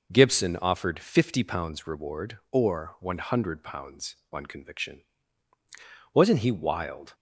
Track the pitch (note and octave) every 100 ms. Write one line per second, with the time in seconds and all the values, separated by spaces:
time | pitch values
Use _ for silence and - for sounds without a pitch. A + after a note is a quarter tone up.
0 | _ A#2+ C3 - F#2+ F2 F2+ F2+ F#2 E2
1 | - - D#3 C3 G#2+ F#2+ E2 D2+ - D2+
2 | D2 D2+ G#2+ A2 _ C3 A2+ E2 D#2+ -
3 | F2+ F2 - A#2+ F#2+ D#2 - D2+ C#2 C2+
4 | - - _ C#2+ C#2+ D2 D#2+ - - C#2
5 | _ _ _ _ _ _ _ - - -
6 | - C#3 G3 D#3+ A#2 G2 D#2 E2 D2+ C2+
7 | - -